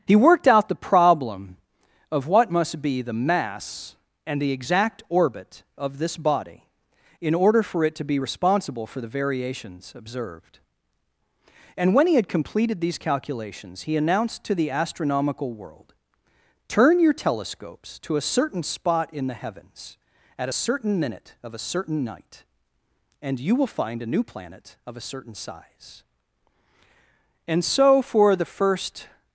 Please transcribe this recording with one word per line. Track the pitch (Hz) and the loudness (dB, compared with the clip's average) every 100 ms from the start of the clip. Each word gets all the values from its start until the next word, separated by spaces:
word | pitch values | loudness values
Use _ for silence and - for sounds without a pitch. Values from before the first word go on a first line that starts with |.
He | - | 6
worked | 208 277 349 269 | 8 8 8 6
out | 220 - | 6 4
the | |
problem | 165 - 185 175 165 123 98 95 90 _ _ _ _ _ | -8 2 6 6 4 0 -8 -12 -18 _ _ _ _ _
of | 151 135 | -4 2
what | 202 220 | 4 4
must | 170 160 160 | 0 -2 -4
be | 143 127 | -4 -4
the | 120 | -4
mass | 113 139 175 110 104 - - - _ _ _ | -4 0 0 -2 -10 -12 -14 -16 _ _ _
and | - 147 | -6 -4
the | 143 | -2
exact | 135 123 180 220 - - | -4 0 0 0 -4 -2
orbit | 175 160 101 - - _ - | 2 2 -2 -18 -20 _ -8
of | 139 139 | -8 -4
this | 165 - | -6 -2
body, | 151 139 87 85 _ _ _ _ _ _ | -2 -2 -4 -18 _ _ _ _ _ _
in | 165 | -2
order | 165 190 226 | 4 4 4
for | 202 175 | 0 0
it | 156 | -2
to | - | -2
be | 147 143 | -2 -2
responsible | 131 - 180 196 - 120 110 | -2 -2 0 0 -2 -10 -10
for | 135 | -10
the | 117 | -8
variations | 139 139 131 127 127 104 90 - | -4 -4 -4 -6 -8 -12 -16 -18
observed; | - 110 123 110 80 _ _ _ _ _ _ _ _ _ _ _ _ - - | -18 -12 -8 -8 -12 _ _ _ _ _ _ _ _ _ _ _ _ -16 0
and | 180 | 2
when | 220 349 | 4 4
he | 302 | 2
had | 196 | 2
completed | 170 147 208 226 190 | -2 0 -2 -2 -2
these | 170 165 | -4 -4
calculations, | 165 139 - 123 107 - 95 92 | -4 -4 -4 -8 -8 -12 -14 -12
he | - 156 | -4 0
announced | 156 190 233 - | 2 0 -2 -6
to | - | -4
the | 185 151 | -2 0
astronomical | 135 165 - 151 139 143 139 131 | -2 -4 -4 -2 0 -2 -4 -8
world, | 110 87 80 - _ _ _ _ _ _ _ _ | -8 -14 -18 -20 _ _ _ _ _ _ _ _
"Turn | - 262 349 | 4 6 6
your | 320 | 4
telescopes | - - 113 95 - 90 90 - - | 4 -2 -2 -8 -12 -14 -16 -20 -20
to | - 151 | -4 -2
a | |
certain | - - 311 185 | 0 0 0 -4
spot | 151 - 175 165 160 | -8 -4 -2 -2 -2
in | 151 131 | -6 -6
the | |
heavens | 113 123 92 85 - - - _ _ _ - | -6 -10 -12 -20 -20 -20 -20 _ _ _ -8
at | 131 | -6
a | |
certain | - - 262 220 196 | -4 -2 -2 0 0
minute | 139 98 - _ | -2 -6 -16 _
of | 117 | -14
a | 113 | -12
certain | - 175 190 156 | -6 -6 -4 -4
night, | 120 87 _ - _ _ _ _ _ _ _ _ | -4 -8 _ -20 _ _ _ _ _ _ _ _
and | 139 131 | -6 -4
you | 143 247 | 0 0
will | 269 | 0
find | - 113 117 | -2 -6 -6
a | 113 | -4
new | 165 | -4
planet | 240 104 87 85 - _ - | -4 -10 -14 -18 -20 _ -16
of | 120 | -14
a | - | -12
certain | 135 123 | -12 -12
size." | 104 - 85 - _ - - _ _ _ _ _ _ _ _ _ _ _ _ _ _ - | -14 -12 -14 -18 _ -20 -20 _ _ _ _ _ _ _ _ _ _ _ _ _ _ -2
And | 165 | -2
so | 165 - 269 269 | 0 4 6 6
for | 247 220 208 190 | 4 4 6 4
the | 170 | -2
first | - 196 185 - - - _ _ | 0 0 0 -4 -14 -20 _ _